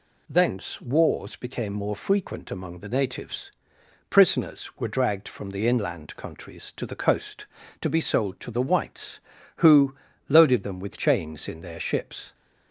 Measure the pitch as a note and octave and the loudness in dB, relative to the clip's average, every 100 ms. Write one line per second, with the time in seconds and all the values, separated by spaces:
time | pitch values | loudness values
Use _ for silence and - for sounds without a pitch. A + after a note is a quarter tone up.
0 | _ _ _ D#3 E3+ G2 - - B2+ D3 | _ _ _ 2 2 0 -8 -10 0 2
1 | D#3+ E2 F#2 - B2+ - G#2 G2+ G2+ G#2 | 4 2 -6 -8 -8 -4 -4 -2 -4 -4
2 | - G3 - F#2 - F#2+ F#2 F2 G2+ B2+ | 0 0 0 -10 -6 -8 -8 -10 -4 -2
3 | B2+ - C#2+ - - _ _ _ _ _ | -2 -4 -10 -10 -12 _ _ _ _ _
4 | _ G3+ F#3+ - F2 E2 - _ A2+ C3 | _ 6 6 4 -4 -10 -16 _ -4 0
5 | A#2+ G2+ - - G2 G2 A2+ B2 F#2 F2 | 0 -2 -8 -10 -6 0 2 2 0 -6
6 | D#2 - F#2 D#2 - F#2 - - - - | -12 -10 -10 -10 -14 -14 -14 -10 -8 0
7 | - F2+ - - - - - - D3+ D#3+ | 0 0 -4 -14 -18 -18 -20 -6 -2 0
8 | - B2+ G#2 F#2 - A2+ C3 E3+ E2+ - | 2 0 0 -4 -4 -2 2 0 -2 -12
9 | - - _ - - - E3 D3+ C#3 - | -14 -16 _ -20 -20 4 8 8 6 -2
10 | _ _ _ D3 D#3 B2 G2+ F#2 G2 - | _ _ _ 6 6 4 0 -6 -8 -2
11 | - A#2+ D#2 D#2 - E2 F2 E2 - C#3 | 2 2 0 -8 -8 -8 -10 -8 -4 -4
12 | - - - _ _ _ _ | -4 -16 -16 _ _ _ _